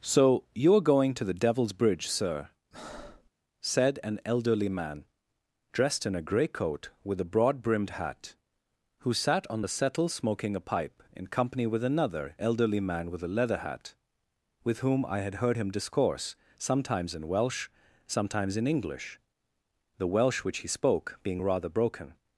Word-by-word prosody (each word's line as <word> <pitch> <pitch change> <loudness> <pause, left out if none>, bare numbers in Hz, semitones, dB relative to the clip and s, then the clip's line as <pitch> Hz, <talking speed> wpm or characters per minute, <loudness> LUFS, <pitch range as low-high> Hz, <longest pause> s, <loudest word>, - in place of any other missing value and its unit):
"So 135 -3 +6
you 160 - +7
are 215 - +8
going 135 -4 +5
to 120 - -4
the 95 - -1
Devil's 115 +3 +2
Bridge, 95 -6 +2
sir!" 70 -1 -1 1.1
said 135 +2 +2
an 105 -2 -5
elderly 115 -3 +2
man, 75 -6 -6 0.7
dressed - - +2
in 95 - -2
a 85 - -4
grey 80 - +2
coat - - -4
with 100 -1 -3
a 90 -2 -3
broad 120 +6 +3
brimmed 110 -4 0
hat, - - -8 0.7
who 120 - 0
sat 150 - +2
on 110 -1 -3
the 100 - -3
settle 135 - +1
smoking 110 - -2
a 95 - -6
pipe - - -4
in 95 - -11
company 125 +2 -1
with 115 +1 -1
another 145 0 0
elderly 115 -1 +2
man 85 -3 -3
with 90 0 -8
a 85 - -4
leather 115 +5 +1
hat, - - -9 0.7
with 115 -1 0
whom 135 +1 +2
I 100 -4 -3
had 100 0 -4
heard 120 +2 +1
him 100 -4 -3
discourse, 105 - 0 0.2
sometimes 115 -11 -1
in 80 -1 -9
Welsh, 115 +8 0 0.4
sometimes 100 -1 -1
in 115 +5 0
English, 155 -3 -3 0.8
the 95 - 0
Welsh 115 +7 +2
which - - -2
he - - -11
spoke - - +1
being 90 -1 -3
rather 95 -1 0
broken. 115 0 -1
110 Hz, 165 wpm, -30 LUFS, 95-125 Hz, 1.1 s, are